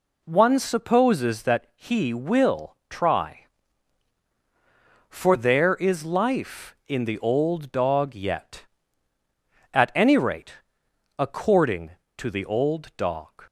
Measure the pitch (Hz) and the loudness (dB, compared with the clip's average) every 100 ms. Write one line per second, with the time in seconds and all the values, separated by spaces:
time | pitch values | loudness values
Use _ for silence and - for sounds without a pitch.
0 | _ _ - 165 233 269 - 233 - 240 | _ _ -2 4 4 4 0 -6 2 4
1 | 254 175 120 110 - 117 _ _ - 233 | 4 2 0 -2 0 0 _ _ -4 -2
2 | 135 117 139 254 247 80 78 _ _ - | -2 -4 -2 2 2 0 -10 _ _ -2
3 | 170 117 76 - _ _ _ _ _ _ | 0 2 -2 -12 _ _ _ _ _ _
4 | _ _ _ _ _ _ _ _ _ _ | _ _ _ _ _ _ _ _ _ _
5 | _ - 180 170 123 131 175 185 185 175 | _ -2 0 2 2 2 2 0 -2 -4
6 | 160 175 233 247 - - - _ _ 135 | -4 -2 -2 -4 -8 -16 -20 _ _ -4
7 | 113 107 113 131 160 170 143 131 127 139 | -4 -4 -2 0 0 -4 -6 -2 0 0
8 | 143 113 95 82 _ - _ _ _ _ | -2 -6 -4 -6 _ -20 _ _ _ _
9 | _ _ _ _ _ _ _ 135 - - | _ _ _ _ _ _ _ 0 2 2
10 | 233 285 120 80 - - _ _ _ _ | 2 2 0 -6 -12 -20 _ _ _ _
11 | _ - 139 - - 190 143 90 82 - | _ -8 -6 -4 2 4 4 -2 -8 -18
12 | _ - 123 98 95 107 147 160 147 - | _ -10 -6 -6 -4 -2 -2 -4 -10 -6
13 | 92 80 76 _ - | -4 -4 -12 _ -20